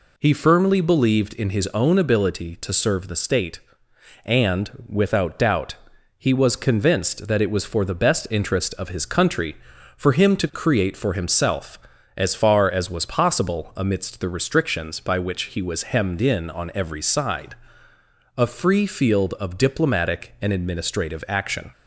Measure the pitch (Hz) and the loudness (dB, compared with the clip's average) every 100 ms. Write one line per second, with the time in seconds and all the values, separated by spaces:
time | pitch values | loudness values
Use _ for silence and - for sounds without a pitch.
0 | _ _ 151 143 156 170 190 196 165 165 | _ _ 2 4 4 4 4 2 4 4
1 | 117 107 104 - 104 101 95 107 135 190 | 4 4 0 -4 -2 -2 -2 2 4 4
2 | 147 113 95 - 85 85 - 98 113 95 | 4 4 2 -2 -10 -10 -6 -2 0 -2
3 | 92 85 - 131 87 - _ _ _ _ | -4 -8 -2 -2 -2 -10 _ _ _ _
4 | - - - 123 104 90 101 - - 104 | -20 -18 0 2 2 0 -2 -8 -6 -2
5 | 101 107 87 - 113 87 67 - - - | 2 2 0 0 2 2 -4 -14 -20 -20
6 | _ _ 135 131 131 - - 110 135 139 | _ _ 0 4 2 2 0 2 2 2
7 | - - 107 104 101 104 - 113 95 87 | -2 -8 -2 0 2 0 0 -2 0 2
8 | 120 156 - 107 98 95 - - 87 90 | 2 0 -2 -2 0 -2 -2 -8 -8 -6
9 | - - 180 - 80 - - - - _ | -2 2 2 2 -6 -8 -20 -20 -20 _
10 | 143 127 196 196 160 - 165 127 95 - | 2 6 4 4 -2 -2 2 2 2 -2
11 | 104 92 87 - 127 76 - - - _ | -4 -2 -2 0 0 -2 -8 -20 -20 _
12 | _ - 95 - 110 104 98 92 90 87 | _ -4 -4 2 4 6 4 0 -4 -6
13 | - - 175 - 90 85 - - 95 95 | -4 0 0 0 -2 -4 -8 -4 -2 -2
14 | - - 92 85 - 156 151 - 80 - | -6 -6 -6 -4 0 0 0 -8 -8 -8
15 | - 92 90 90 - 104 90 82 - 123 | -2 -2 -2 -6 -6 -6 -4 -6 -2 -2
16 | 98 85 127 101 82 78 87 - 85 78 | -2 0 0 0 -4 -8 -8 -6 -6 -6
17 | - - 135 78 - - - - - _ | -4 -2 -4 -6 -8 -20 -20 -20 -20 _
18 | _ _ _ - - - 180 202 202 - | _ _ _ -2 -2 2 2 2 0 0
19 | 120 101 95 - 95 90 131 - 156 98 | 2 4 2 -4 -8 0 0 2 0 0
20 | 85 85 - - 101 95 90 85 - - | 0 -4 -8 -6 -2 -2 -2 -4 -4 -4
21 | 80 78 - 98 - - - _ | -4 -6 -4 -6 -4 -10 -12 _